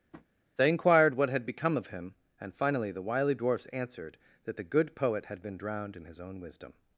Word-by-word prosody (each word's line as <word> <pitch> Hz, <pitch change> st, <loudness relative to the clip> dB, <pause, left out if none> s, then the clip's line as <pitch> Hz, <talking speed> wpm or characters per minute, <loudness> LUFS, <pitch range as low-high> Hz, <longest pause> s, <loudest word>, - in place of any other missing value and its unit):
They 130 Hz, +3 st, +6 dB
inquired 160 Hz, -3 st, +6 dB
what 140 Hz, +1 st, +2 dB
had 130 Hz, -2 st, -2 dB
become 155 Hz, +6 st, -1 dB
of -, -, -5 dB
him, 90 Hz, 0 st, -12 dB, 0.3 s
and 100 Hz, -2 st, -12 dB
finally 135 Hz, -7 st, -1 dB
the 95 Hz, 0 st, -9 dB
wily 135 Hz, +7 st, 0 dB
dwarfs 120 Hz, -1 st, -2 dB
answered 125 Hz, -11 st, -9 dB, 0.3 s
that -, -, -8 dB
the -, -, -7 dB
good 155 Hz, -, 0 dB
poet 120 Hz, -6 st, -2 dB
had 105 Hz, -, -12 dB
been 105 Hz, -3 st, -10 dB
drowned 105 Hz, 0 st, -8 dB
in 85 Hz, -, -15 dB
his 80 Hz, +1 st, -18 dB
own 95 Hz, +1 st, -13 dB
wisdom. 90 Hz, -, -16 dB
120 Hz, 205 wpm, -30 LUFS, 95-140 Hz, 0.3 s, They